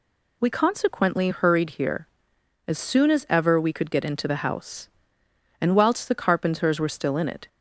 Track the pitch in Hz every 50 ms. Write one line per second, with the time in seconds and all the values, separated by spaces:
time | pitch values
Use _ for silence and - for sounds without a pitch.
0 | _ _ _ _ _ _ _ _ 240 240 - - 311 339 415 - - 403 - -
1 | 196 185 - 185 185 185 180 - - 175 170 170 170 160 - - 139 151 - -
2 | 165 _ _ _ _ _ _ _ _ _ _ _ _ - 160 - - - - 262
3 | 285 302 311 285 - - 170 165 160 170 165 165 160 160 156 - 160 156 - 143
4 | - 151 147 - - 151 143 147 - 135 - - - - - - - _ _ _
5 | _ _ _ _ _ _ _ _ _ _ _ _ 160 170 190 208 208 226 240 -
6 | - - 247 - - - 175 165 - 165 160 - 180 160 151 151 156 151 - -
7 | - 143 135 151 165 143 - - - _ _ _